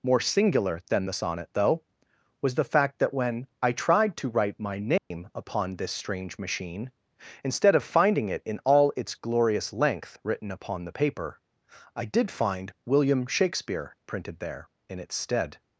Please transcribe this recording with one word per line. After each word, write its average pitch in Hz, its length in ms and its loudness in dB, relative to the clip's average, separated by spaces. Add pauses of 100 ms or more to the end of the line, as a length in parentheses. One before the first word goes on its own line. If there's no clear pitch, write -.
More 127 160 4
singular 120 680 2
than 101 180 2
the 95 80 -2
sonnet, 85 440 -4
though, 113 280 2 (580)
was 131 140 0
the 143 100 0
fact 139 360 2
that 135 160 2
when 123 320 -2 (160)
I 123 80 4
tried 190 460 2
to 131 120 -4
write 107 300 0
my 101 180 -4
name 101 560 -2
upon 95 440 -4
this 92 140 -4
strange 92 460 -6
machine, 95 540 -8 (520)
instead 160 320 4
of 135 80 2
finding 165 440 2
it 87 160 -2
in 107 220 -4
all 143 320 6
its - 180 -6
glorious 117 560 0
length 113 500 -2
written 104 300 -4
upon 92 320 -8
the 85 140 -12
paper, 131 420 -2 (560)
I 113 80 -6
did 202 260 0
find 95 440 -2 (100)
"William 135 420 2
Shakespeare" 98 720 -2 (100)
printed 90 340 -8
there 76 280 -8 (220)
in 92 100 -8
its - 160 -10
stead. 98 440 -4 (200)